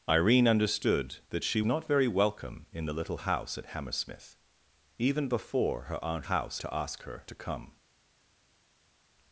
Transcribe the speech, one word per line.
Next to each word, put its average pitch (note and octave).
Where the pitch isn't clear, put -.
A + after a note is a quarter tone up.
Irene G#2+
understood G#2+
that F2
she -
not C3+
very C#3
welcome F#2
in E2
the D2+
little D#2+
house D2+
at -
Hammersmith, -
even C3+
before G2+
her D2+
aunt D#2+
house D2+
to C2
ask D2+
her A#1+
to -
come. C2+